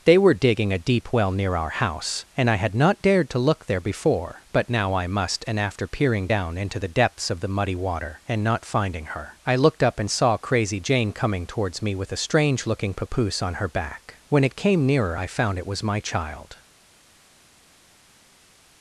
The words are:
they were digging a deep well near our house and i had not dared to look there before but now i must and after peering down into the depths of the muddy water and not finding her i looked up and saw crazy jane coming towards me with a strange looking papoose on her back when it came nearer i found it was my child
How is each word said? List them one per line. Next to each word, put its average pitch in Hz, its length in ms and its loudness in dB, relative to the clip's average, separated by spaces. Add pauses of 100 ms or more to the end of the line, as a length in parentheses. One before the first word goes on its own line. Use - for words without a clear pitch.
they 165 120 10
were 190 160 8
digging 107 400 2
a 92 60 0
deep 120 340 0
well 104 180 2
near 95 240 0
our 80 140 -2
house - 560 -4 (100)
and 123 140 2
i 113 60 4
had 98 180 -2
not 143 300 2
dared 190 280 2
to 127 80 -2
look 139 280 0
there 95 120 0
before 92 720 -2
but 123 180 0
now 101 260 0
i 90 100 0
must 95 420 -2
and 107 120 -2
after 104 280 -4
peering 113 400 0
down 90 320 -2
into 95 220 -6
the - 120 -4
depths - 420 0
of 87 100 -4
the 107 80 -4
muddy 98 260 -2
water 85 540 -6
and 107 160 0
not 113 200 0
finding 87 420 -2
her - 400 -12
i 127 100 2
looked 147 260 4
up 123 160 2
and 104 120 -2
saw 117 260 2
crazy 107 440 -2
jane 117 320 0
coming 95 340 -2
towards 98 340 -4
me 104 140 -2
with 95 180 -6
a 92 40 -6
strange 147 500 0
looking 104 260 -2
papoose - 480 -2
on 90 140 -2
her 95 140 -4
back - 480 -8 (120)
when 139 160 4
it 127 100 -2
came 190 300 2
nearer 113 320 2
i 90 120 -4
found 98 320 -2
it 85 80 -8
was 98 160 -6
my 104 180 -2
child 78 560 -8 (2250)